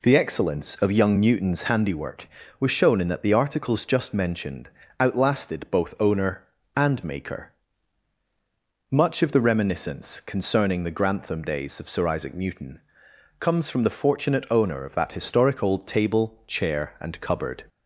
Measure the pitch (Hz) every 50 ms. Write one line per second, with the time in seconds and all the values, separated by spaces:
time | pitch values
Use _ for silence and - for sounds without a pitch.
0 | - 123 131 151 - - - - 101 82 73 76 - - - - 110 95 101 110
1 | 107 104 101 101 104 113 120 - 95 92 87 - - - 120 110 107 98 87 73
2 | 71 64 - - - _ - - - - - _ 131 131 - - 190 160 120 95
3 | 87 87 87 - - 104 104 113 139 143 - 151 - - 117 104 - - 131 123
4 | - - - 101 92 87 85 - - 71 69 64 64 - _ _ - _ _ _
5 | 131 127 - 120 131 139 143 - - - - 76 - _ - 90 85 - - -
6 | 107 104 104 98 95 95 92 - _ _ _ _ _ _ _ 143 143 143 139 -
7 | - 80 69 69 - - - - - - _ _ _ _ _ _ _ _ _ _
8 | _ _ _ _ _ _ _ _ _ _ _ _ _ _ _ _ _ _ 139 139
9 | 165 165 - - 170 143 - 139 117 117 110 110 104 98 90 - - 85 69 -
10 | - - - - _ - - 98 92 - - 113 104 98 92 90 87 87 80 -
11 | 98 95 98 98 - - 90 80 76 78 76 69 69 73 - - 76 - - 98
12 | 87 82 80 80 73 71 - 87 92 92 - _ 71 65 71 - _ _ _ _
13 | _ _ _ _ _ _ _ _ - 170 165 170 156 - - 131 117 107 - -
14 | - 143 139 - - 147 139 131 - - 120 113 110 92 76 67 67 69 - 87
15 | 80 - - - - - - 120 127 135 135 - 107 98 95 92 - - - 110
16 | 107 104 101 110 110 110 - _ _ - - - 95 82 76 73 76 - - -
17 | - 82 78 - - - - - 73 64 64 - - - _ _ _